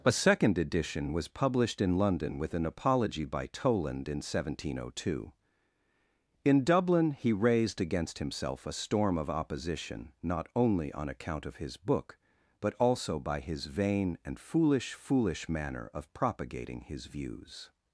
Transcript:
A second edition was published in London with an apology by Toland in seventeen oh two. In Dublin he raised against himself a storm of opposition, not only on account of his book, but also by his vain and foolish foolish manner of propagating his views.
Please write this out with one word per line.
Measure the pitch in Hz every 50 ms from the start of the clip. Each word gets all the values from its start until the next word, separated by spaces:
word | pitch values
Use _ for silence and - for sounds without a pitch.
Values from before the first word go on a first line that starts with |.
| -
A | 131
second | 117 - - 190 202 - - 117 90
edition | 90 82 73 - 85 76 - - - 71 - 80
was | 85 78
published | - _ - 139 135 127 123 120 107 - -
in | 107 92 87
London | 92 101 101 90 78 80 - 71 69
with | 78 87 -
an | 85 80
apology | 80 - - - 135 131 127 113 85 - 76 76
by | 67 76 71 65
Toland | - - - - 135 117 101 78 69 65 67 69 73
in | 73 73 71
seventeen | - - 87 73 76 73 - - 78 64 64
oh | 60 64
two. | - - - 104 78 60 53 - _ _ _ _ _ _ _ _ _ _ _ _ _ _ _ _ _ _ _ _ _ _
In | _ 143 139 139 127
Dublin | 170 170 185 185 180 175 170 160 160
he | 139 - - 120 110
raised | 92 107 120 117 117 113 101 - -
against | 98 80 95 87 82 - -
himself | - 78 69 - - 80 67 67 - -
a | 76
storm | 76 - - - - 104 107 98 87
of | 80 76
opposition, | 73 76 80 78 _ 78 69 65 87 80 71 - - 60 55 62 73 _ _
not | - 85 90 82 - - _
only | 120 123 117 101 87 76 69 -
on | - 76 71
account | 67 _ - - 78 73 71
of | 73 -
his | - 80 67 -
book, | - _ - 139 80 - - - _ _ _ _ _ _ _ _ _
but | - 104 -
also | - 123 123 123 - - - 85 73
by | 64 80 73 73
his | 67 82 82 71 67
vain | 73 69 98 98 101 101 101 98 90 82 - _
and | 71 67 -
foolish | - - - 165 165 151 143 123 - - -
foolish | - - - 143 131 113 95 73 - - -
manner | 80 78 73 71 65 60 57 53
of | - 78 71 _ _
propagating | - 139 120 92 - 76 60 - 62 60 - 62 60
his | 60 - 78 65 60
views. | - - 73 69 62 55 - - - - - - - _ _ _ _